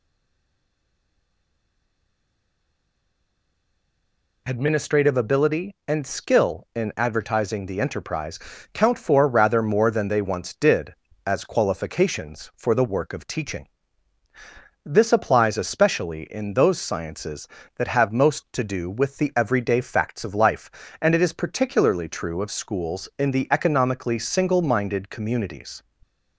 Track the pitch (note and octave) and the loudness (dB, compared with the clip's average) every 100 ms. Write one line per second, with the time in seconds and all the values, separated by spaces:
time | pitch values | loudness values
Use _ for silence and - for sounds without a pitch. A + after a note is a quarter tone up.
0 | _ _ _ _ _ _ _ _ _ _ | _ _ _ _ _ _ _ _ _ _
1 | _ _ _ _ _ _ _ _ _ _ | _ _ _ _ _ _ _ _ _ _
2 | _ _ _ _ _ _ _ _ _ _ | _ _ _ _ _ _ _ _ _ _
3 | _ _ _ _ _ _ _ _ _ _ | _ _ _ _ _ _ _ _ _ _
4 | _ _ _ _ B2+ B2 D3 D3+ - D3 | _ _ _ _ -8 -2 0 0 2 4
5 | C#3+ B2+ G#2+ C#3 D3 D#3 G3 - - D#3 | 4 2 2 2 2 0 -6 -12 -4 -4
6 | C3+ - - B3+ G#2 E2 - A#2 G#2+ - | -4 -12 2 4 4 -2 -8 -6 -4 -2
7 | A#2+ A2 G#2 A2 G#2 G#2 F#2+ F#2 C#3 G#2 | -2 -2 0 -2 0 -4 -4 -4 -4 -4
8 | - E2 D2+ - - - - - A3+ A#3+ | -6 -6 -6 -10 -16 -20 -18 0 0 0
9 | - C#3 C#3+ A#2 G#2+ A#2 A2 G#2 A2+ A2 | 2 4 6 4 4 4 2 2 2 2
10 | G2+ G#2 F#2 F2+ E2+ - D3+ G2+ C#2+ - | 0 0 0 -6 -8 2 4 4 -2 -18
11 | _ _ - F#2+ - - G2+ F#2 G2+ - | _ _ -4 -4 -2 0 0 0 -4 0
12 | F#3 - D2+ - - _ - A2+ B2 F#2+ | 0 0 -10 -14 -20 _ 0 2 2 -2
13 | E2 F2 - - D3+ E2 - _ _ _ | -4 -10 -8 -8 -6 -10 -12 _ _ _
14 | _ _ _ - - - - _ - D#3 | _ _ _ -20 -20 -20 -20 _ 2 2
15 | A3+ A#3 - B2 A2 G#2 F2+ - G3+ - | 4 2 4 4 4 0 -6 2 2 2
16 | F2 D#2 - G#2+ G#2 G2 E3 F3+ - E2+ | -6 -8 -10 -8 -4 2 2 2 -6 -6
17 | D#2+ D2+ D#2 D2+ - - - - A#2+ B2 | -6 -10 -10 -10 -14 -20 -20 -6 -2 2
18 | A2 A2+ D3+ - _ - G#2+ G2 F2 G#2+ | 2 4 2 2 _ -6 -4 -4 -4 -2
19 | C3+ - D3 - A2 C3 A#2+ A#2+ B2+ G2 | -2 0 -2 0 0 0 2 0 0 -2
20 | D#2 - G#2+ G#2 A2 D#2+ - - - - | -2 -6 -6 2 2 2 -12 -20 -20 -2
21 | D#3+ E3 E3+ - F3 - C4 A#3+ C3+ F2+ | 0 2 0 -2 -8 -2 0 2 2 2
22 | D#2+ - F2 E2+ G#2 - - G2 E2 F#2 | -4 -6 -6 -4 -4 -8 -6 -4 -4 -6
23 | - - C#3+ C3 C3 D3 E3+ C#3+ B2+ B2+ | -10 -4 -2 0 0 0 2 2 0 -2
24 | B2 A#2 - - F#3 F3+ E3 A2 G2+ G2 | -4 -4 -2 -2 0 0 2 0 0 -4
25 | F#2+ - G#2+ A#2+ G2 C#2+ A#1 - _ _ | -6 -8 -4 -2 -4 -8 -16 -20 _ _
26 | _ _ _ | _ _ _